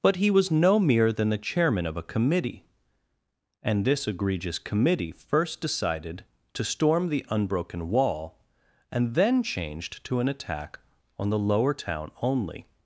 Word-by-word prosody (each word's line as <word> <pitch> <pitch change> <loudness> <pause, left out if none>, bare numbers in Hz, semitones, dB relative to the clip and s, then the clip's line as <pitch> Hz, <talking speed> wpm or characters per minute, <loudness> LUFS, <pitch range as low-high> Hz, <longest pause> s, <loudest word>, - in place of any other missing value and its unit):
But 195 - +6
he 205 +3 +3
was 195 -1 +5
no 175 +6 +5
mere 115 - +4
than 110 0 0
the 110 - +1
chairman 110 - +1
of 80 -1 -4
a 85 - -6
committee; 120 - -1 1.0
and 105 -2 0
this 140 +1 +1
egregious 95 -4 -2
committee 110 - +1
first 160 - -1
decided 80 - -3 0.3
to - - -3
storm 165 +3 +2
the 145 -3 -2
unbroken 95 -5 -2
wall 90 - 0 0.5
and 120 -1 0
then 240 +7 +4
changed 85 - -6
to 125 - -1
an 125 - +1
attack 85 - -6 0.4
on 100 - -2
the 105 0 +1
Lower 105 +7 +2
Town 75 - -6
only. 125 - -2
115 Hz, 155 wpm, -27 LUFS, -, 1.0 s, But